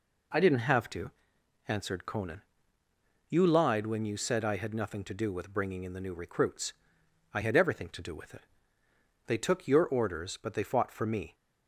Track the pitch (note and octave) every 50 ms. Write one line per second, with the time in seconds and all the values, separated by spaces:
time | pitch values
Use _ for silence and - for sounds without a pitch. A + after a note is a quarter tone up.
0 | _ _ _ _ _ _ - D3+ F#3 F3+ C#3+ A#2+ A2+ C3+ C3+ A#2+ - - - -
1 | G2 C3 _ _ _ _ _ _ _ _ _ _ _ - G#2+ G#2 - - G2 F#2
2 | - - - A2 F#2+ E2+ D#2+ G2+ _ _ _ _ _ _ _ _ _ _ _ _
3 | _ _ _ _ _ _ D3+ E3 F#3+ F3 D#3 E3 E3 C3+ A2 G#2+ G#2 A2 A2 G#2+
4 | A2 G#2 G#2 G2+ - - A#2+ A2+ G#2+ G#2+ G#2 G2 A2 A2 G#2+ A2+ G#2+ - - G#2
5 | G2 - G2+ G2 A2+ G#2+ F#2 F2+ F2 F#2+ G2 G#2 G2 F#2+ F#2 F#2 F#2 F#2 F2+ F#2
6 | F#2+ F#2+ F2+ E2 F2 - - - B2 G2+ - - - - - _ _ _ _ _
7 | _ _ _ _ _ _ - G#2+ G2+ A2 A2 D#3 F#3+ E3+ - - F#2 E2+ - -
8 | - F2 D#2+ E2 - - - - _ _ _ _ _ _ _ _ _ _ _ _
9 | _ _ _ _ _ - A#2 G#2+ - - F#3 - - B2+ C3 D3+ F3 - C#3 B2
10 | A2+ G2 F2+ D#2 E2+ F#2+ - - - A2 G2 A2+ G2+ - - B2 G#2+ - - -
11 | A#2+ G#2+ A2 G#2 D#2+ - _ _ _ _ _ _ _